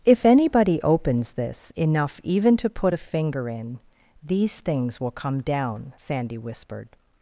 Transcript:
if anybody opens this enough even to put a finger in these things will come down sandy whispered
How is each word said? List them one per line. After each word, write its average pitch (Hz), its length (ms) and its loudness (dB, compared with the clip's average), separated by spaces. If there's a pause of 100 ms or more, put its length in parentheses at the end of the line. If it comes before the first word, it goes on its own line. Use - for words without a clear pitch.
if 240 220 6
anybody 233 560 6
opens 135 520 0
this - 420 -6
enough 156 480 0
even 208 340 2
to 220 140 -2
put 180 240 0
a 170 40 -4
finger 143 520 -4
in 117 300 -10 (440)
these 190 380 -2
things 127 400 -4
will 123 100 -4
come 135 300 -6
down 131 540 -6
sandy 120 420 -6
whispered 113 580 -12 (260)